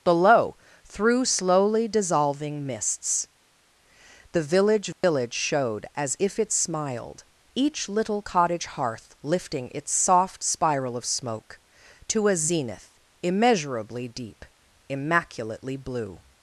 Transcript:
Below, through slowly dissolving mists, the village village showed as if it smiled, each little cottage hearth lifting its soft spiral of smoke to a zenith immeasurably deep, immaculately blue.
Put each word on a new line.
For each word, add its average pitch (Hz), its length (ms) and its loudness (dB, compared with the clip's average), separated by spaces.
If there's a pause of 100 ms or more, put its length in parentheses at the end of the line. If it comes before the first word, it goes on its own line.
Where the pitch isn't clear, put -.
Below, 175 540 6 (260)
through 240 420 0
slowly 202 640 2
dissolving 147 760 0
mists, - 640 -4 (1040)
the 170 100 2
village 196 460 2
village 151 480 0
showed 120 580 -2
as 143 260 -2
if 196 200 -2
it 214 120 -2
smiled, 143 720 -4 (300)
each 285 340 -2
little 208 360 -2
cottage 175 460 0 (100)
hearth 117 460 -6
lifting 147 480 -4
its - 200 -10
soft 185 500 2
spiral 135 540 0
of 120 100 -8
smoke - 540 -6 (480)
to 208 220 2
a 190 80 2
zenith 156 640 -4 (220)
immeasurably 147 840 0
deep, 120 380 -12 (420)
immaculately 135 880 -4
blue. 123 460 -8 (220)